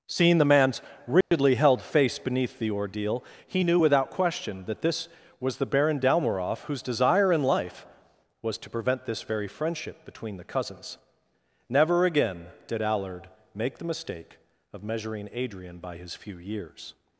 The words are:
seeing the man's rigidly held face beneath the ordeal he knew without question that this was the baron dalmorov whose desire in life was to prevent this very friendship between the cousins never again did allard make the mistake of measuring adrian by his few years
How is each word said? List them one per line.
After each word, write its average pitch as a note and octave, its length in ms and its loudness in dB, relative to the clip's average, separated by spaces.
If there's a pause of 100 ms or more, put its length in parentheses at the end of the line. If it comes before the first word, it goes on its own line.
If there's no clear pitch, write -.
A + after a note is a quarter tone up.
seeing E3+ 300 4
the D3+ 80 6
man's C#3+ 360 4 (260)
rigidly C#3 480 4
held C3 260 4
face - 380 2
beneath B2+ 400 -2
the A2 120 0
ordeal G#2 520 -4 (240)
he F#3 160 0
knew F3 200 4
without C#3 320 4
question G#2 560 -4
that G#2+ 160 -4
this - 260 -2 (320)
was B2+ 180 -4
the C3+ 80 -2
baron C#3+ 340 2
dalmorov A#2 640 0
whose C#3 180 -6
desire C#3 500 2
in D#3 100 2
life C3+ 440 -2 (560)
was A2+ 160 -4
to - 120 -16
prevent A#2 360 -2
this A#2 160 -6
very G#2+ 260 -4
friendship - 560 -8
between G#2+ 320 -10
the F2+ 80 -14
cousins - 540 -8 (680)
never D#3+ 380 4
again G#2 420 0 (200)
did A2 140 -2
allard G2 460 -2 (260)
make A#2 240 -4
the E3+ 60 -10
mistake F#2+ 540 -8 (340)
of G2 120 -14
measuring G#2+ 480 -6
adrian F#2+ 460 -8
by F2 180 -12
his F2 180 -14
few F#2+ 240 -12
years F#2 560 -10 (260)